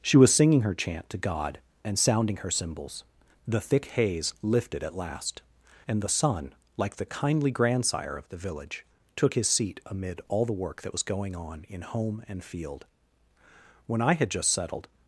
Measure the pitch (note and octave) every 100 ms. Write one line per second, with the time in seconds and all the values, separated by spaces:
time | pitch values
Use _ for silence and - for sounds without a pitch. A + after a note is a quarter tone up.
0 | - C#3 B2+ - D#3 D3 G#2+ F2+ - D#2+
1 | - F#2+ G2 D#2+ D2 - _ _ G#2+ G2
2 | - A2 A2 F#2+ F#2 - E2+ D#2 C#2+ -
3 | - _ _ _ - A2 - C#3 - -
4 | G#2+ E2+ D#2 - G#2+ A#2 - D2 D#2 F2
5 | E2+ C#2 - - _ _ - - - G#2+
6 | G2+ - D3+ F#2 C#2 - _ - G2+ -
7 | - - C#3+ D#3 C#3+ B2 A#2+ B2 A#2+ D2+
8 | C#2+ C#2+ - F2 F#2 D2+ C#2+ - _ _
9 | _ - C3+ B2 G#2+ - G#2 - - G2
10 | F#2 F2+ - G2+ A#2 G2 F2+ - F#2+ -
11 | - G2 G2 F2+ D#2+ D#2+ E2+ F2+ F2 A#2
12 | A2 G#2+ A#2+ F#2+ - F2 D2+ C#2 - _
13 | _ _ _ _ _ - - _ - A#2
14 | A#2+ E3 A2 F#2 - - E2+ - - _